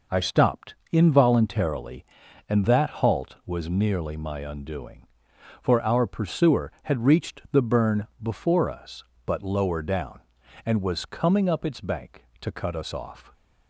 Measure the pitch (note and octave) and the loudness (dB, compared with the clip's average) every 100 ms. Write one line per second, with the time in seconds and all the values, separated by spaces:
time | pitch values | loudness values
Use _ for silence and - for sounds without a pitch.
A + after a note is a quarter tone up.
0 | _ F#2 - - A2+ - - - _ E3 | _ -4 0 2 2 0 -16 -20 _ 4
1 | E3+ C#3 B2 A#2+ A2+ A2 E2+ C#2+ A#1+ B1+ | 6 6 6 4 2 0 -2 -2 -8 -14
2 | _ _ - - _ G#2 G2 B2 D3 - | _ _ -20 -20 _ 0 4 2 0 0
3 | B2 D#2 - - - F2 E2 F2+ G#2+ F#2 | 0 0 -4 -16 -6 -6 -2 0 2 0
4 | D#2 D#2 D2+ D2 C#2+ D2 C#2+ D2 A#1+ A#1 | -4 -6 -6 -8 -8 -10 -8 -10 -10 -18
5 | _ _ _ _ - - - A#2+ A2 A#2+ | _ _ _ _ -20 -8 0 0 2 0
6 | A#2 - G#2 - E3+ A2 C#2+ _ - C3 | -2 -4 -8 2 4 4 -2 _ -4 0
7 | A#2+ D#3+ - - - C#3+ A#2+ A#2 A2 G#2 | 4 4 2 -18 0 0 2 2 2 0
8 | G#2 _ A2 - E3 F3 F#2+ A#1 - - | -4 _ -8 -4 0 0 0 -6 -16 -20
9 | _ _ - E2 F#2+ G2 F#2+ E2 D#2+ F#2+ | _ _ -6 -4 -2 0 0 -2 -2 -4
10 | D#2 - _ _ _ - - A2 F#2+ E2+ | -4 -14 _ _ _ -10 -2 -2 -2 -4
11 | - - E3+ G3+ F#3+ D#3+ D#3 C3 - E2+ | -8 -2 0 2 0 -2 -4 -8 -8 -8
12 | - - _ _ - - F#2 E2 D#2 C#2 | -8 -20 _ _ -10 -6 -6 -6 -8 -10
13 | A#1 - - _ _ _ | -10 -18 -20 _ _ _